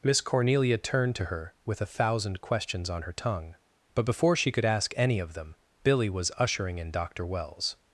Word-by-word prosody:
Miss 140 0 +6
Cornelia 125 -2 +3
turned 125 +1 +1
to 95 - -3
her 85 0 -7
with 110 -1 -3
a - - -1
thousand 105 -4 0
questions 90 -6 -2
on 85 -1 -5
her 85 - -9
tongue, 90 -6 -5 0.4
but 120 - +1
before 165 +8 +4
she 140 - +3
could 120 -2 0
ask 110 -2 +2
any 120 -4 +3
of 85 -2 -7
them, 80 +1 -12 0.3
Billy 135 -5 +5
was 95 -2 -1
ushering 100 -7 0
in 85 -1 -8
Doctor 85 +1 -5
Wells. 90 -2 -3
105 Hz, 195 wpm, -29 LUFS, 90-125 Hz, 0.4 s, Miss